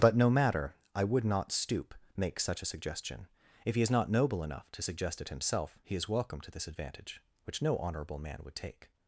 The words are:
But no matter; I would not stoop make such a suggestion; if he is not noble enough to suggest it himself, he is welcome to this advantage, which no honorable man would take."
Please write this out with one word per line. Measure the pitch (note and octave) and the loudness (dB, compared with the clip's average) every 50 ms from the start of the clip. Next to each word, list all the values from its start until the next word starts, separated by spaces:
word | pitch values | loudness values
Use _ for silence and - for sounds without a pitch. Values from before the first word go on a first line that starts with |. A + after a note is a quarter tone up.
But | A2 A2+ G#2+ | 8 8 8
no | A#2+ A#2+ A#2+ | 8 6 8
matter; | B2 C#3 C#3+ B2 - D#2+ C#2+ C#2+ - _ _ _ _ | 8 6 6 4 4 2 -2 -4 -8 _ _ _ _
I | G2 G2 | 0 0
would | G2+ B2 C3 A2 | 2 2 2 2
not | G#2+ G2+ G2 - - | 2 2 0 0 -2
stoop | - - - - A#2+ F2 - _ - - - _ _ | -4 -4 -2 -2 -2 -4 -4 _ -16 -20 -20 _ _
make | - F#2+ F2 - - | -2 -2 -2 -2 -4
such | - - F2 - - | -4 -4 -4 -4 -6
a | |
suggestion; | - - E2 - D2+ D2+ - - - C2 - G2 - _ _ _ _ _ _ _ | -8 -8 -6 -8 -8 -8 -6 -8 -10 -10 -10 -12 -16 _ _ _ _ _ _ _
if | A#2 G#2 | -2 2
he | A#2 | 2
is | A2+ G#2+ | 2 4
not | B2+ A#2+ G#2+ - | 4 2 4 4
noble | G#2+ A#2 C#3 C#3 A2+ F2 D#2+ | 4 2 4 2 0 -2 -4
enough | D2+ C#2+ - - _ | -4 -6 -8 -12 _
to | - - | -10 -8
suggest | G2 - E2+ D#2+ F#2 E2 - - | -6 -6 -4 -4 -4 -6 -4 -8
it | - | -10
himself, | - D2 C2+ - - B2 G2+ D#2 - - - _ | -10 -8 -6 -4 -2 -2 -2 -2 -4 -10 -20 _
he | - G2+ | -6 -4
is | F2+ - | -4 -2
welcome | - G#2+ A#2+ A#2+ - - D2 | -2 -2 -2 -2 -4 -8 -12
to | - - | -12 -12
this | - - - E2 | -12 -10 -10 -8
advantage, | D2+ - D#2 C2+ - - - - - - _ _ _ _ _ | -8 -8 -10 -10 -10 -14 -16 -16 -18 -18 _ _ _ _ _
which | - - - | -10 -6 -2
no | D3 D#3 C3+ - | 0 0 0 0
honorable | D#2+ F2 E2 D2+ D2+ - D2+ | -2 -4 -4 -4 -6 -6 -8
man | D2 D2+ D#2 C#2+ - D2 | -8 -8 -8 -10 -10 -12
would | C#2+ - | -12 -10
take." | - - - - _ - _ _ _ _ | -10 -10 -10 -12 _ -20 _ _ _ _